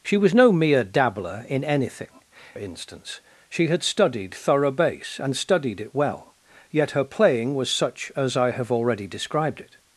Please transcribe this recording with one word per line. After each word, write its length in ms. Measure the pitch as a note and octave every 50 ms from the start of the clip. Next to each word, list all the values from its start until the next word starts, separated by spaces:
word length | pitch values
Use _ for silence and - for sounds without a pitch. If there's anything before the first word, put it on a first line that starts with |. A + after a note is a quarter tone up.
| _
She 140 | - G3
was 160 | G#3 G3+ F3+ E3+
no 180 | A#3+ B3+ A#3+
mere 320 | F#3+ D#3+ D#3+ D3+ C#3+ C3 A2+
dabbler 600 | F#2+ - D3 C3 A#2+ G2 G#2 F2+ - F#2 G#2 A#2+
in 160 | - C#3 C3 B2
anything: 580 | D3+ D3 C#3 B2 - - - - - - - _ _ _ - - - -
instance, 640 | A2 G#2 F#2+ E2 - - - F2+ F2 - - - - _ _ _ _ _ _
she 160 | - - E3+
had 160 | D3+ E3 F3+
studied 500 | - - - - G3+ D#3+ B2+ G#2+ F#2+ F#2
thorough 380 | - - - - C#3+ C#3 C#3+ C#3
bass, 480 | C3+ C#3+ E3+ C#3 A2 - - - - -
and 180 | - C#3 C3
studied 440 | - - - F#3+ F3 C#3 B2 G2+ G2
it 120 | G#2 -
well; 440 | - C3+ D3 B2+ E2 D2 - - _ _ _ _ - - - _
yet 220 | - D3+ D3 -
her 120 | - D3 C3+
playing 520 | - - - A3 F#3 C3+ A2+ A2+ B2+ C#3+
was 120 | C3+ B2+ -
such 440 | - - E3 C3 - - - - -
as 200 | C#3+ C3+ C3 B2
I 160 | C3+ B2 B2
have 180 | A2 - B2 A2+
already 380 | B2 A#2 A#2 A#2+ A#2 G2+ G2+ F#2
described 520 | A2 G#2+ - - - D3+ D#3+ C#3+ - -
it. 180 | - _ _ _ _ _ _